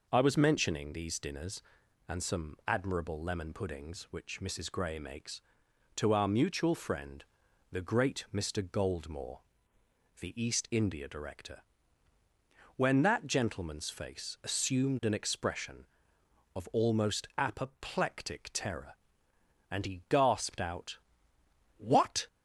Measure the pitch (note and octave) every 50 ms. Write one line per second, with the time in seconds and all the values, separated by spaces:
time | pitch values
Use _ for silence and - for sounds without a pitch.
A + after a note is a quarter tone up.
0 | _ _ - B2 C3 C#3+ C3 D3 D3 D#3 D#3 - - - E2+ D2 C#2+ D2 D#2 E2+
1 | E2 E2 - - - D2 C#2+ C#2 D2+ F#2 - - _ - - _ _ _ _ _
2 | _ - F2 F2+ E2+ - G2+ F2 D#2 D2+ - - _ - A2+ G#2 F2+ G2 F2+ E2+
3 | D#2+ E2+ D#2+ D2+ E2 F2+ F2+ E2+ D#2+ D#2+ D#2 - - D#2 D2+ C#2 C#2+ E2 F#2+ -
4 | - _ - E2 - - - - F#2+ F#2+ - - E2+ - - - F#2 E2 D#2+ D#2
5 | D2 C2 C#2 - _ - - - _ _ _ _ _ _ _ _ _ _ _ -
6 | - G#2+ G#2+ G#2 G#2 G2 G2+ A2+ D3+ G3 - - - E3 E3 - - - F#2 D2
7 | C#2 C#2 C#2 C#2 - _ _ _ _ _ _ _ _ _ - F#2+ F2+ - A2 A#2
8 | C3 C3+ B2 - - - - G2+ G2 - - A2 G2 F2 - G#2 G2 F#2+ F2+ E2+
9 | D#2+ E2 D#2+ C#2 C2 B1 C2 - _ _ _ _ _ _ _ _ _ _ _ _
10 | _ _ _ - - F2+ - A#2+ A#2 A#2+ - - - - A#2 A2+ A2 G2 E2 D2
11 | C#2 C#2 - D2 D2 C#2+ - - - - - - _ _ _ _ _ _ _ _
12 | _ _ _ _ _ _ _ _ _ _ _ - - - _ - B2+ C3 C3+ C3+
13 | D3 G3+ A#3 B3 E3 C3 - C#3 A#2+ G#2+ - - F2+ D#2+ D2+ D2+ - - - -
14 | D#2+ C2 C#2 - - - - _ - - - - - - C3+ B2+ C3+ C3+ C3+ A#2+
15 | - A2 G#2 G2+ - - - - - G2+ - - - - C2+ - - _ _ _
16 | _ _ _ _ _ _ _ _ _ _ _ F#2+ F2 - - A#2 A2 A#2 A2 A2
17 | G#2+ G#2 - - - - _ - C#3 - - - C3+ C3 _ _ - - - F#3+
18 | E3+ - - - - - D#2+ - _ - _ - - G#2+ F2 C2 B1+ - - _
19 | _ _ _ _ _ _ _ _ _ _ _ _ _ _ F2+ G2 G#2 G2+ F#2+ F2+
20 | - _ - C#3+ C3+ B2+ G#2+ - - - - - F#2 E2+ F2 - - - - -
21 | _ _ _ _ _ _ _ _ _ _ _ _ _ _ _ _ G2+ - - C#4
22 | F4+ - _ - - - _ _